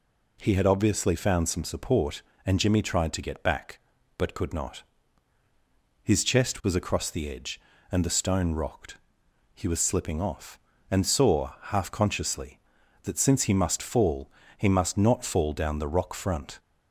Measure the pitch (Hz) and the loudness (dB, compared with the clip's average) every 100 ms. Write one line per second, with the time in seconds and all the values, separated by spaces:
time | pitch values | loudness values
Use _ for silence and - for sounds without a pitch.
0 | _ _ _ _ - 95 95 98 107 98 | _ _ _ _ 0 4 4 4 2 2
1 | 98 87 104 90 82 - 82 - - 123 | 0 0 2 2 0 -4 -6 -10 0 0
2 | 73 - _ _ - 95 107 107 98 92 | 0 -6 _ _ -2 0 2 2 2 0
3 | 80 - - 73 92 71 - - _ _ | -2 -4 -8 -2 -2 -2 -6 -20 _ _
4 | _ - 87 - 78 82 67 - _ _ | _ -6 -6 -4 -6 -4 -8 -12 _ _
5 | _ _ _ _ _ _ _ _ _ _ | _ _ _ _ _ _ _ _ _ _
6 | - 104 - 127 127 - 101 87 - 90 | 2 2 4 2 2 -2 -2 -2 0 -4
7 | - 87 73 65 65 - _ _ _ 92 | -2 -6 -6 -8 -12 -14 _ _ _ -2
8 | 82 - - 95 87 78 73 - - - | 0 0 0 0 0 0 -4 -8 -20 -20
9 | _ _ _ _ _ - 87 82 - 92 | _ _ _ _ _ -8 -4 -2 0 -2
10 | - 78 95 - - - _ _ _ 95 | -2 -4 -4 -6 -14 -20 _ _ _ 0
11 | 92 - 131 76 67 - - 101 90 - | 0 2 4 4 -2 -12 -4 -4 -2 0
12 | 104 - 82 - 67 - _ _ _ _ | 0 0 -4 -6 -10 -16 _ _ _ _
13 | - - - 135 - 98 85 - - 127 | -8 0 2 2 4 2 2 -2 -2 2
14 | 95 69 69 _ - - 104 95 87 - | 2 0 -10 _ -20 -2 4 4 2 2
15 | 107 123 - 95 76 76 78 76 76 87 | 4 2 0 0 0 0 -2 -2 0 -2
16 | - - 98 80 65 - _ _ _ | -2 -6 -4 -4 -6 -18 _ _ _